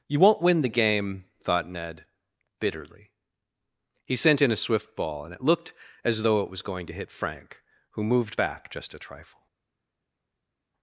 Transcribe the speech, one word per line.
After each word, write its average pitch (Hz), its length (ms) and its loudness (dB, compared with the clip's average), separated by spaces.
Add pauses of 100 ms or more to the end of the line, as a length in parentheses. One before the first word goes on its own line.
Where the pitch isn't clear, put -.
"You 147 120 0
won't 202 220 6
win 170 220 4
the 120 160 0
game!" 101 460 0 (140)
thought 87 300 0
Ned, 85 360 -10 (540)
bitterly. 82 520 -8 (920)
He 131 100 -2
sent 147 260 2
in 131 100 4
a 110 40 2
swift - 400 -2
ball, 76 280 -4
and 85 100 -12
it - 100 -12
looked 160 300 0 (300)
as 110 200 0
though 110 180 4
it 90 80 -4
was 92 140 -12
going 90 240 -6
to 85 60 -12
hit 90 180 -10
Frank, - 500 -10 (300)
who 107 120 -6
moved 113 360 0
back 78 340 -4
just - 240 -12
a 73 40 -14
trifle. - 420 -18 (1400)